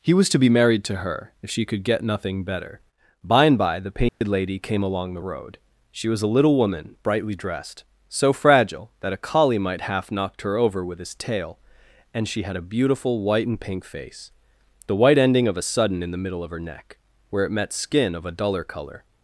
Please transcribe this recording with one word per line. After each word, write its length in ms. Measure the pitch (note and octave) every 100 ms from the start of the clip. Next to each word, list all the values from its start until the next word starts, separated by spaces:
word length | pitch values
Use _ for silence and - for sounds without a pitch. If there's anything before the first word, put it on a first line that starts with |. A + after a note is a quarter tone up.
He 100 | -
was 140 | F3+ F#3+
to 100 | C#3+
be 100 | B2+
married 340 | A#2 A#2+ A2
to 120 | - G2
her 340 | F#2+ - - _
if 80 | -
she 120 | -
could 200 | A2 G#2+
get 200 | G2 A2+
nothing 400 | A2+ G#2 G2 F#2+
better. 360 | F#2 F2+ D2+ - _ _ _ _
By 220 | E2+ A#2+
and 120 | D3+ B2
by 220 | F#2 E2+
the 120 | F#2+
Painted 360 | - A#2+ _ G#2
Lady 300 | G2 F#2+ F#2+
came 240 | - G#2
along 320 | G2 F#2 F2+
the 80 | F2+
road. 380 | F#2 C#2+ - - _ _ _
She 160 | - A2+
was 140 | A2
a 60 | G#2
little 280 | A#2+ D3+ C#3+
woman, 400 | G#2+ E2+ D#2 -
brightly 320 | G#2 G#2+ G#2+ G2
dressed, 480 | F#2+ D#2+ - - _ _ _
so 240 | - C#3
fragile 600 | C3+ D3 C3+ A2 C#2+ F#2+ _
that 100 | G2
a 60 | F#2+
collie 400 | - D#3 D3 A2
might 240 | F#2+ F2+
half 280 | - F#2+ -
knocked 300 | G2+ G2 -
her 140 | G#2 G#2
over 300 | A#2+ F#2+ F2+
with 140 | F2
his 160 | F2 -
tail, 420 | - G#2+ D#2+ - _ _ _ _ _
and 160 | A2+ G#2+
she 140 | G#2+
had 120 | F#2+ F2+
a 60 |
beautiful 600 | F2 A2 C3+ C3 C3 A#2+
white 240 | G2+ G#2+ A2+
and 140 | A2
pink 240 | - F#2+
face, 480 | - D#2+ C2 - - _ _ _ _ _ -
the 100 | G2
white 220 | B2+ C#3+
ending 300 | C3 B2+ A#2
of 100 | F2
a 40 |
sudden 400 | - - A2 F2+
in 100 | E2+
the 60 | F2+
middle 260 | F#2 F#2
of 60 | E2+
her 120 | E2+
neck, 360 | E2 C#2+ _ - _ _ _
where 140 | G2+
it 80 | F2+
met 220 | G#2 G2+
skin 420 | - - D3+ A2 E2+
of 100 | F2
a 60 |
duller 320 | E2+ G#2 F#2+
color. 400 | - E2+ C#2+ - _ _